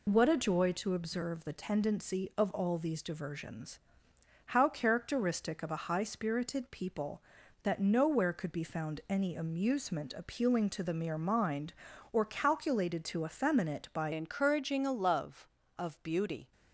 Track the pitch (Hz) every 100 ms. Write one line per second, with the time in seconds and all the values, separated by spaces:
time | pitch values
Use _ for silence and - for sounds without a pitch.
0 | - 208 254 320 220 180 180 180 196 180
1 | 165 180 170 165 156 - - 208 214 214
2 | - 190 196 - 208 190 180 170 165 156
3 | - 156 147 147 - 110 - - _ -
4 | _ _ _ - - 240 285 - 226 233
5 | - 277 185 160 - 160 160 156 - 175
6 | 214 - 220 233 247 277 254 - 185 -
7 | 147 - - - - _ 208 180 196 233
8 | 302 277 180 170 175 170 160 165 156 147
9 | - 196 190 165 160 165 208 277 - 160
10 | 156 - - - 240 240 208 - 180 160
11 | 165 156 170 226 190 143 156 - - -
12 | - 233 214 - 294 311 320 240 175 165
13 | - - - - 285 285 160 143 - 160
14 | 156 156 160 - 285 302 269 277 269 247
15 | 185 156 147 - - _ _ - 175 -
16 | 160 165 202 135 139 _ _